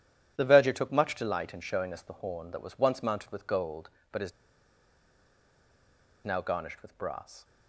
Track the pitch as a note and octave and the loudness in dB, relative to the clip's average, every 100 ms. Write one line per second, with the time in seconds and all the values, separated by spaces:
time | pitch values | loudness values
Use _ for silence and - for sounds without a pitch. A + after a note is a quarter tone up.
0 | _ _ _ - C3 C#3+ B2+ A#2+ C3 C#3 | _ _ _ -4 8 10 10 0 0 2
1 | D3+ - A2 F2+ E2 F#2 - G2 F#2 E2+ | 0 -2 -2 -2 -4 -10 -4 -4 -4 -8
2 | - F2 G2 E2+ E2+ - F#2 - C3 B2+ | -14 -10 -8 -8 -8 -10 -10 2 2 2
3 | A#2 G#2 - G2+ - G2 E2+ D#2 - _ | -4 -4 -8 -12 -2 -2 -2 -8 -16 _
4 | _ G#2 F#2+ _ _ _ _ _ _ _ | _ -8 -8 _ _ _ _ _ _ _
5 | _ _ _ _ _ _ _ _ _ _ | _ _ _ _ _ _ _ _ _ _
6 | _ _ G2+ F#2 F2 F2+ D#2+ - - - | _ _ -4 -4 -2 -4 -4 -14 -18 -10
7 | F2+ C2+ - - - _ | -8 -8 -14 -20 -20 _